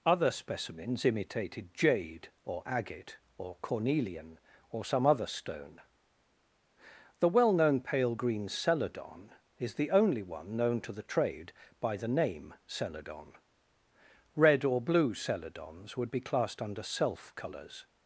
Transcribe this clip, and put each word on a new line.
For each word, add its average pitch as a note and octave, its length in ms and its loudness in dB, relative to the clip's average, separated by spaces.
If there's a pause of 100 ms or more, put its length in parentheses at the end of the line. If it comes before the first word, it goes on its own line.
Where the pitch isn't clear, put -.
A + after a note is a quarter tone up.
Other E3 260 6
specimens F#2 720 -6
imitated G#2+ 680 -2
jade F2+ 540 0 (140)
or F2+ 220 -6
agate G#2+ 520 -6 (200)
or F2+ 240 -10
cornelian G#2 760 -2 (300)
or A2+ 160 -8
some B2+ 200 0
other C3+ 220 4
stone. D#2 540 -10 (1400)
The F3 80 4
well A3+ 240 6
known D#3 300 6
pale B2+ 340 0
green A2 340 -2
Celadon A2 880 -2 (240)
is A#2+ 160 -4
the D3 160 -2
only F#3 320 4
one F2+ 340 -8
known A#2+ 260 2
to A2 120 -10
the G#2 80 -8
trade F2+ 500 -2 (300)
by A2 160 -2
the A2+ 120 -4
name F#2+ 440 -2 (140)
Celadon. D#2 680 -8 (1000)
Red D3+ 300 6
or B2+ 180 2
blue D3 320 4
Celadons E2 800 -6
would A#2+ 140 -4
be B2+ 100 -2
classed A#2+ 400 -2
under G#2 220 -6
self - 520 -4
colours. - 520 -12 (180)